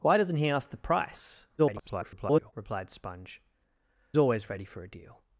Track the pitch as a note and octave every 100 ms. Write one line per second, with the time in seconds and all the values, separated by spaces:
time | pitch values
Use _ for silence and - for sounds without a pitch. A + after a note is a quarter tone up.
0 | D3+ G#3 F#3 D#3 D3+ C#3+ - - - F3
1 | - - - - _ - D3+ G#2 - F#2+
2 | E2+ - G2 D3+ - - G2+ G2+ F#2+ -
3 | G2 F2+ F#2 - _ _ _ _ _ _
4 | _ D3+ C3+ A2+ - G2 G2 - F2 F2+
5 | - - _